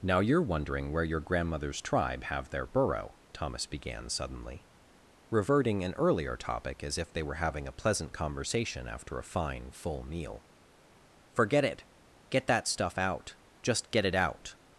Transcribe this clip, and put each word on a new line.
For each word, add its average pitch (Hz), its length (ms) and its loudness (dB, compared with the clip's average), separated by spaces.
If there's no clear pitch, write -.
"Now 92 160 4
you're 123 220 4
wondering 71 500 0
where 82 120 2
your 80 160 0
grandmother's 78 600 0
tribe 65 440 0
have 69 260 -4
their 67 160 -4
burrow," 82 540 2
Thomas 67 340 -6
began 58 420 -8
suddenly, 64 580 -8
reverting 113 540 6
an 90 100 0
earlier 95 420 2
topic 62 480 -4
as 73 140 -2
if 85 160 -4
they 82 80 -2
were 71 140 -4
having 76 320 -2
a 67 100 -12
pleasant 95 340 0
conversation 71 760 -4
after 58 320 -8
a - 40 -8
fine, 65 460 -4
full 73 320 -6
meal. 69 460 -8
"Forget 123 300 4
it! 107 200 -2
Get 131 160 2
that 117 200 2
stuff - 300 0
out. 92 380 -2
Just - 300 0
get 107 140 4
it 92 100 4
out!" - 400 0